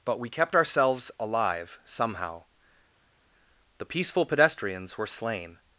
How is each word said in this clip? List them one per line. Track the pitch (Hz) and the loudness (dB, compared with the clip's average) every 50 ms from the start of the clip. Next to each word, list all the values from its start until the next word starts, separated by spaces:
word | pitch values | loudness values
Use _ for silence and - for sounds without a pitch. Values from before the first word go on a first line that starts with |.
| _ | _
But | 127 117 - | -2 -2 -2
we | 120 117 | -4 -8
kept | - 156 165 - - | 0 0 0 4 4
ourselves | 175 160 - - 151 135 131 131 127 - - - - | 4 4 4 4 4 4 4 4 0 -6 -12 -6 -6
alive | 117 107 110 113 110 95 87 85 85 - - - _ | -4 0 2 2 2 2 0 -2 -6 -12 -16 -20 _
somehow. | - - - 120 113 101 85 92 85 82 85 - _ _ _ _ _ _ _ _ _ _ _ _ _ _ _ _ _ _ _ _ _ _ _ _ _ _ | -14 -2 -2 -2 -2 0 -6 -6 -8 -8 -12 -18 _ _ _ _ _ _ _ _ _ _ _ _ _ _ _ _ _ _ _ _ _ _ _ _ _ _
The | _ - | _ -12
peaceful | _ - 170 180 - - 185 165 | _ -4 -4 -4 0 2 0 2
pedestrians | - 151 139 151 160 - - - 98 95 92 92 92 - | 2 6 4 4 4 4 -2 -4 -6 -4 -6 -8 -10 -6
were | - 107 | -6 -6
slain. | - - - 113 113 113 92 85 85 87 _ _ _ _ | -6 -6 -6 -4 -4 -4 -4 -8 -12 -18 _ _ _ _